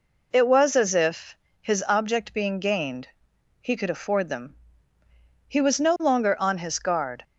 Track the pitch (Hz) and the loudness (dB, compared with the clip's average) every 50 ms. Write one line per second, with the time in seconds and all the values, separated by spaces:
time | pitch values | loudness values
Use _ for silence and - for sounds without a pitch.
0 | _ _ _ _ _ _ - 254 247 240 254 269 285 285 - 262 220 185 190 175 | _ _ _ _ _ _ 2 2 4 6 6 6 6 4 4 2 2 4 2 2
1 | 160 160 170 - - - - _ _ _ _ _ _ - 214 190 - - 202 208 | 2 2 0 -4 -18 -20 -20 _ _ _ _ _ _ -2 -2 -2 0 0 0 0
2 | 220 214 233 233 220 - - 214 202 202 196 190 175 202 208 185 151 135 127 127 | 0 0 -4 -4 -4 -6 -6 -4 -4 -4 -4 -4 -2 -2 -2 -2 -4 -6 -8 -10
3 | 127 - _ _ _ _ _ _ _ _ _ _ _ - 247 - 202 180 160 - | -12 -16 _ _ _ _ _ _ _ _ _ _ _ -6 -4 -4 -2 -4 -4 -6
4 | - - 202 202 190 156 139 120 120 147 - - - - _ _ _ _ _ _ | -4 -2 -2 -2 0 -2 -6 -8 -8 -14 -20 -20 -20 -20 _ _ _ _ _ _
5 | _ _ _ _ _ _ _ _ _ _ - 294 269 285 262 - 294 320 349 339 | _ _ _ _ _ _ _ _ _ _ -2 2 2 2 2 2 0 0 0 2
6 | 330 285 254 247 226 202 196 - 190 190 190 175 170 170 - - - 190 175 165 | 2 2 2 2 2 0 0 0 0 -2 -2 -2 -6 -8 -8 -6 -4 -2 -2 -2
7 | 143 131 123 120 - _ _ | -2 -6 -8 -12 -16 _ _